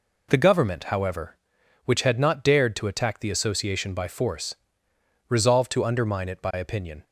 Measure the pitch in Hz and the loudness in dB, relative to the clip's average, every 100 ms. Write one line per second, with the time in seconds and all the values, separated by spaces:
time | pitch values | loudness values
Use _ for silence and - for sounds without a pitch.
0 | _ _ _ 135 175 185 113 82 - 101 | _ _ _ 4 4 4 0 -4 -4 -2
1 | 95 87 82 _ _ _ _ _ - 123 | -2 -4 -10 _ _ _ _ _ -2 0
2 | 135 117 143 147 139 147 123 104 104 - | 2 2 0 2 4 4 4 0 -6 -2
3 | 117 - 107 95 113 98 104 95 101 92 | -4 -2 -4 -2 -2 -2 -4 -4 -4 -6
4 | 90 - 123 80 - - _ _ _ _ | -6 -4 -4 -4 -10 -12 _ _ _ _
5 | _ _ _ 120 110 123 123 127 113 120 | _ _ _ 2 6 4 4 0 0 0
6 | 110 98 92 92 95 92 90 107 85 76 | 0 -2 -4 -6 -6 -4 -4 -6 -6 -12
7 | _ | _